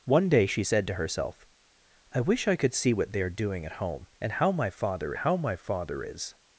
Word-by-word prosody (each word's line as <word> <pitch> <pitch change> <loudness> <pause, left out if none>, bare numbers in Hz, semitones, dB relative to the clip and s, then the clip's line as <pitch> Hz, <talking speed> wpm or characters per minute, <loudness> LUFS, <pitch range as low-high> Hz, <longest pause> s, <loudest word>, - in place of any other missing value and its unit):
One 155 +8 +5
day 145 - +7
she 105 +2 0
said 105 0 +2
to 100 - -2
herself,'' 80 -3 -4 0.7
I 125 - +1
wish 220 - +2
I 195 - +5
could 135 -7 +1
see 125 - +4
what 100 -3 0
they 100 -3 -1
are 90 - 0
doing 95 -3 -4
at - - -9
home, - - -6
and 110 - -3
how 165 - +3
my 150 - -1
father 95 +1 -3
how 175 +6 +2
my 160 -6 -2
father 90 -6 -5
is." - - -7
110 Hz, 230 wpm, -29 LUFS, 95-150 Hz, 0.7 s, day